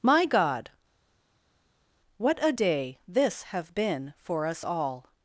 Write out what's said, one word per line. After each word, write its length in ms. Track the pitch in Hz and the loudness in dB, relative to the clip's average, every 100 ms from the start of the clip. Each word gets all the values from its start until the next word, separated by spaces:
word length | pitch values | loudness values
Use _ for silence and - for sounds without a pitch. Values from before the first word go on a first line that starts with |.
My 220 | 247 311 | 4 4
God! 460 | 359 220 160 123 - _ _ _ _ _ _ _ _ _ _ _ _ _ _ _ | 4 2 2 -2 -8 _ _ _ _ _ _ _ _ _ _ _ _ _ _ _
what 180 | 240 320 | -2 2
a 80 | 311 | 0
day 480 | 240 196 147 131 135 - | 2 2 2 -2 -10 -2
this 480 | 196 269 - - | 2 2 -2 -8
have 180 | 190 160 | -8 -4
been 420 | - 214 143 139 - | -2 -2 -2 -6 -14
for 300 | - 165 156 | -4 -2 -2
us 180 | 165 | -4
all. 480 | - 170 143 127 _ _ | -4 -2 -2 -4 _ _